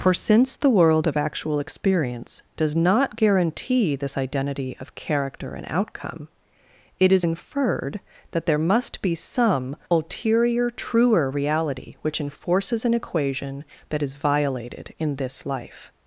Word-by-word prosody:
For 185 0 +4
since 235 +7 +4
the 280 - +3
world 160 -7 +5
of 160 - 0
actual 150 0 -1
experience 145 -6 -2 0.2
does 155 -1 0
not 210 +8 +3
guarantee 200 - +2
this 140 0 -5
identity 135 0 -3
of 130 - -13
character 140 -3 -3
and - - -9
outcome, - - -4 0.7
it 185 0 +6
is 185 -3 +4
inferred 170 - -2 0.3
that 165 -2 -3
there 150 -2 +2
must 200 +10 +1
be 175 -4 0
some 160 - 0
ulterior 230 +8 +2
truer 230 - +2
reality 145 -1 -2
which 155 +1 -2
enforces 190 - -1
an 235 - +3
equation 140 - -3 0.3
that 150 -1 -1
is 135 -1 -4
violated 145 -4 -2
in 150 -3 -1
this 130 0 -4
life. 135 -3 -7
160 Hz, 140 wpm, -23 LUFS, 140-205 Hz, 0.7 s, it